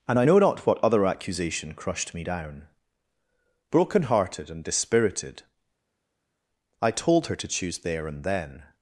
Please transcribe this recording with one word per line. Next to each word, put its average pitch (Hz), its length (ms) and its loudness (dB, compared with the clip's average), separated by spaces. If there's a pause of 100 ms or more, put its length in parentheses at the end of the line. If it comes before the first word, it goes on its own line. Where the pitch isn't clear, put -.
And 123 120 4
I 123 80 6
know 170 160 6
not 190 280 2
what 107 160 4
other 107 240 4
accusation 85 680 -4
crushed - 400 -8
me 85 100 -8
down. 78 460 -8 (1040)
Broken 175 320 4
hearted 92 480 0
and 82 120 -12
dispirited, 87 800 -2 (1400)
I 113 100 2
told 165 360 2
her 92 80 -4
to - 120 -8
choose - 320 -6
there 80 280 -4
and 73 160 -10
then. 76 420 -6 (160)